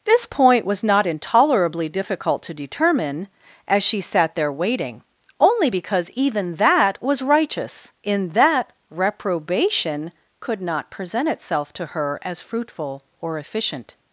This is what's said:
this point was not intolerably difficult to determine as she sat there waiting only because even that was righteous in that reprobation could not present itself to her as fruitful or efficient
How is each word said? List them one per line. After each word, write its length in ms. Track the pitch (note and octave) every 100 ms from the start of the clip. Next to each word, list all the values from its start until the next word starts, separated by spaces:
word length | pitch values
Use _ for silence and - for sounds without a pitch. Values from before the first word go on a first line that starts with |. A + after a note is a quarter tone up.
this 200 | - A#4+
point 400 | - - B3+ B3
was 180 | F#3 G3+
not 220 | G#3+ G3+
intolerably 800 | F#3+ D#3 - A#3 D4+ A#3 E3+ E3 D#3+
difficult 540 | F3 F#3+ F#3+ E3+ E3
to 100 | -
determine 760 | D3+ C#3 - E4 D4 D3+ D3 G3 _ _ - -
as 160 | G3+
she 180 | - G#3+
sat 340 | - G3+ D#3+
there 160 | - D3
waiting 520 | C#3 F#3 B3 C3+ G#2+ _ _ _ _
only 300 | E4 A#4 C#4+
because 440 | G3 - F#3+ E3+
even 460 | - C#4 G#3+ F3+ D#3+
that 440 | A3+ E4+ G3 -
was 200 | C4 C4+
righteous 680 | C4 D4+ D4+ - A#2+ - - _
in 280 | G3+ G3+ F#3
that 400 | E3+ D4+ D4 - _ _
reprobation 1200 | D#3+ F#3+ - G3+ E3+ D3+ F#3 F#4+ - E3 D3 D#3 _ _ _
could 200 | - G#3
not 300 | F3+ D#3 -
present 380 | - F3+ A3 D4+
itself 440 | E3 - D#3 C#3+
to 140 | - E3
her 320 | E3+ C#3+ C#3+
as 180 | F3+ F3
fruitful 640 | - A3+ A#3+ - D3 C3+ _ _
or 180 | E3 D#3+
efficient 580 | C#3+ A3 - C#3 A2+ - _